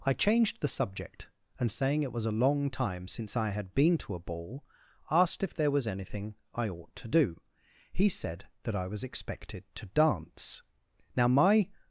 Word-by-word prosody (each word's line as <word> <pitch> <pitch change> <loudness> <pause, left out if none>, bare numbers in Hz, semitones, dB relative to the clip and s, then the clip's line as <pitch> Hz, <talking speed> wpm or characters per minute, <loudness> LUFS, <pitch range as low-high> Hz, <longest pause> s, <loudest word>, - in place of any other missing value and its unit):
I 135 - +2
changed 220 - +3
the 145 - +1
subject 100 -7 -3 0.3
and, 120 -3 +2
saying 140 +6 +1
it 135 - -5
was 115 -2 -2
a 110 0 -2
long 140 +2 +2
time 100 -9 -4
since 110 +3 0
I 110 -2 0
had 100 -2 -6
been 160 +4 +4
to 100 - -4
a - - -7
ball, 85 - -9 0.5
asked 180 +4 +4
if 195 - -2
there 150 -2 +1
was 140 -3 +1
anything 105 +1 -6 0.2
I 120 -2 -1
ought 85 -2 -12
to 120 - -6
do. 115 - +2 0.5
He 200 +4 +3
said 85 - +3 0.2
that 115 -4 -3
I 90 -1 -3
was 105 +4 -2
expected 130 - -3
to 105 - -7
dance. 95 - +3 0.5
Now 120 -1 +4
my 185 - +4
120 Hz, 185 wpm, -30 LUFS, 100-145 Hz, 0.5 s, been